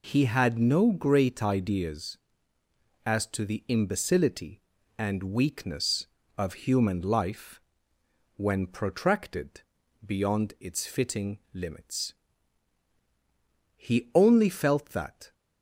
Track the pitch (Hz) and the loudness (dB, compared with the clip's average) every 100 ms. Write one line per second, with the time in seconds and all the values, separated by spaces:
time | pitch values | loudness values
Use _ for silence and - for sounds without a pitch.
0 | - 139 131 123 123 113 117 151 233 180 | 0 2 2 4 2 2 2 4 4 2
1 | 143 143 131 - 104 98 92 98 82 76 | 2 4 4 0 0 0 0 -2 -2 -8
2 | - - _ _ _ _ _ _ _ _ | -14 -16 _ _ _ _ _ _ _ _
3 | 113 110 - - 101 110 - 117 98 98 | -2 -2 -2 -6 -4 -4 0 0 0 -2
4 | - 185 147 - - 101 _ _ _ - | 2 2 2 -2 -14 -16 _ _ _ -6
5 | 107 98 95 110 147 - 95 76 - - | -4 -2 -2 0 0 -2 -10 -6 -4 -4
6 | - _ _ - 95 - - 127 107 90 | -8 _ _ -6 -6 -4 0 2 2 0
7 | 92 113 90 104 - - _ _ _ _ | 0 0 -2 -8 -16 -20 _ _ _ _
8 | _ _ _ - 101 95 92 - 101 - | _ _ _ -4 -2 0 -2 -4 -6 -2
9 | 175 196 - 87 71 - _ _ _ _ | -2 -2 -4 -10 -10 -16 _ _ _ _
10 | 98 95 98 107 107 - 92 - - - | -6 -2 0 0 -2 -6 -10 -10 -6 -4
11 | 123 107 101 101 _ 92 87 73 - - | -4 -4 -6 -8 _ -10 -8 -10 -12 -10
12 | - _ _ _ _ _ _ _ _ _ | -10 _ _ _ _ _ _ _ _ _
13 | _ _ _ _ _ _ _ _ - 120 | _ _ _ _ _ _ _ _ -2 -2
14 | - 170 208 233 208 - 143 143 - - | 2 4 6 6 4 0 0 0 -2 -8
15 | 73 _ - _ _ _ | -8 _ -20 _ _ _